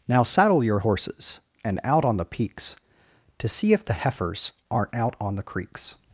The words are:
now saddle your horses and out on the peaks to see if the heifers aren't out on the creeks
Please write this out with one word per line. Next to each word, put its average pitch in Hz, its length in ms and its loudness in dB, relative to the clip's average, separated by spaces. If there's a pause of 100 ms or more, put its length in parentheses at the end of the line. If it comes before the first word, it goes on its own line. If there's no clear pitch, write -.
now 123 160 4
saddle 185 400 4
your 107 160 2
horses - 600 -2 (240)
and 98 200 -2
out 151 200 2
on 117 120 2
the 87 100 -2
peaks - 500 -6 (640)
to - 100 -4
see 214 260 2
if 208 100 0
the - 100 -2
heifers - 580 -4 (180)
aren't 107 240 -2
out 120 260 -2
on 101 160 -4
the 101 60 -6
creeks - 540 -8 (180)